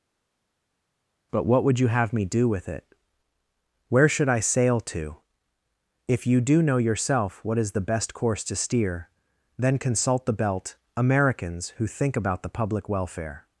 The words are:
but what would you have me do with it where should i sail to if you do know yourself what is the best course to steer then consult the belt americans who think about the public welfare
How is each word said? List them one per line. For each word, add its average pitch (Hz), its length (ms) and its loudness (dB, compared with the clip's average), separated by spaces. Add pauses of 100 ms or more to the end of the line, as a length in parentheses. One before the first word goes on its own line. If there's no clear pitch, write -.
(1300)
but 107 160 -2
what 120 180 4
would 127 140 2
you 127 100 2
have 117 240 0
me 110 120 0
do 117 240 0
with 98 200 -4
it 82 160 -8 (1040)
where 131 200 6
should 143 200 0
i 120 120 2
sail 123 400 2
to 78 360 -8 (920)
if 123 180 -2
you 123 140 4
do 143 220 4
know 139 160 2
yourself 113 680 -2
what 110 140 -2
is 107 140 -2
the 107 80 0
best 110 340 -4
course 113 300 -2
to 101 120 -8
steer 92 540 -2 (480)
then 131 200 2
consult 127 480 -2
the 120 60 0
belt 101 440 -4 (200)
americans 123 840 0
who 110 80 0
think 139 300 -2
about 95 260 -2
the 107 60 -8
public 104 400 -4
welfare 87 580 -6 (140)